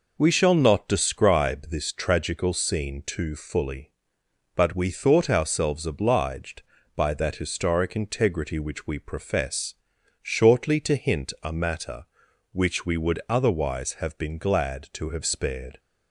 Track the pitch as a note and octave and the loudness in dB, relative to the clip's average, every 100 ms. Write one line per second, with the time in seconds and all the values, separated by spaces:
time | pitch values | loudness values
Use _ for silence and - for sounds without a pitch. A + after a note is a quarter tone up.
0 | _ - D#3 - F#3 E3+ B2+ G2+ - G2 | _ 2 2 6 6 6 6 4 2 0
1 | - - G#2 E2 C#2 C#2 D#2 D#2 - - | 0 4 4 6 2 -2 -6 -6 -6 -6
2 | - F2+ D#2+ F2 F2+ F2+ - E2+ C#2 C#2 | 0 0 0 -2 -2 -2 -2 -2 -4 -8
3 | - - E2 D2+ - F2+ C2+ C2 C#2 _ | -8 -6 -6 -6 -4 -2 -2 -8 -14 _
4 | _ _ _ _ _ - F2 F2 F2+ - | _ _ _ _ _ 0 0 2 -2 0
5 | C3+ D#3+ D#3+ G2 D#2 - D2+ D2 D#2+ D2 | 4 4 4 0 0 0 0 -2 -6 -2
6 | G#2+ A#2+ C2+ C2 - - _ _ _ - | 0 2 0 -6 -14 -20 _ _ _ -2
7 | D2+ D2+ D#2 - D#2 - F#2 E2+ F#2 G#2+ | -2 0 -2 -2 -8 -2 0 2 0 -2
8 | G#2 - A2 D#2+ D2+ D#2+ D2+ C#2+ - C#2+ | -6 0 0 0 -4 -4 -6 -8 -8 -8
9 | - D2 - G2 C2+ - - - _ _ | -8 -12 -4 -2 -2 -6 -8 -14 _ _
10 | _ _ - - A2+ B2 - D3+ - C#3+ | _ _ -8 4 6 6 0 -4 0 -2
11 | - E2 C2 - D#2+ D#2+ E2+ D#2+ - B1 | 0 -2 -4 -8 -6 -2 -2 -4 -8 -12
12 | - _ _ _ _ F2+ F2+ - - E2+ | -14 _ _ _ _ 0 0 0 -2 0
13 | D#2+ E2 - A#2+ B2+ E2 C#2+ C2 C2+ - | 0 -2 -2 0 2 0 -2 -4 -8 -6
14 | E2 - D#2 D#2+ G2 F#2 C2+ C2+ - - | -8 -6 -8 -4 0 0 0 -6 -12 -10
15 | D#2 D#2+ - - D2+ B1+ B1+ - _ _ | -6 -4 -6 -4 -4 -6 -10 -16 _ _
16 | _ | _